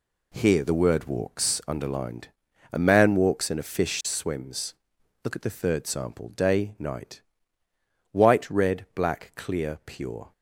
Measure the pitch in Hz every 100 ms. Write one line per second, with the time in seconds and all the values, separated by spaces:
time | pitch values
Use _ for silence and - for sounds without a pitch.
0 | _ _ _ - 107 87 71 82 87 80
1 | 69 64 50 - - - - 76 69 67
2 | 62 58 - _ _ _ _ - 90 101
3 | 104 98 95 - - 78 71 - 90 -
4 | - - - 69 65 62 - _ _ _
5 | _ _ - - 113 - 90 78 - 71
6 | 64 - 58 - 92 98 104 107 73 62
7 | - - _ _ _ _ _ _ _ _
8 | _ 98 110 120 - 98 95 92 - -
9 | 87 - - - - 90 78 76 - -
10 | 65 57 - _